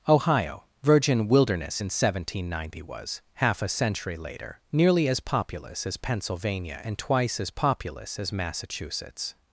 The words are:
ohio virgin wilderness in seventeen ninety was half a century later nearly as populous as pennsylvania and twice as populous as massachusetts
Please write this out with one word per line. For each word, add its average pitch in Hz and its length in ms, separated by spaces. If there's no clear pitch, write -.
ohio 135 540
virgin 135 460
wilderness 110 560
in 98 80
seventeen 92 600
ninety 80 320
was - 400
half 117 280
a 101 60
century 101 480
later - 460
nearly 165 380
as 131 100
populous - 680
as 92 120
pennsylvania 95 880
and 107 120
twice 123 440
as - 100
populous 110 680
as 98 140
massachusetts - 1040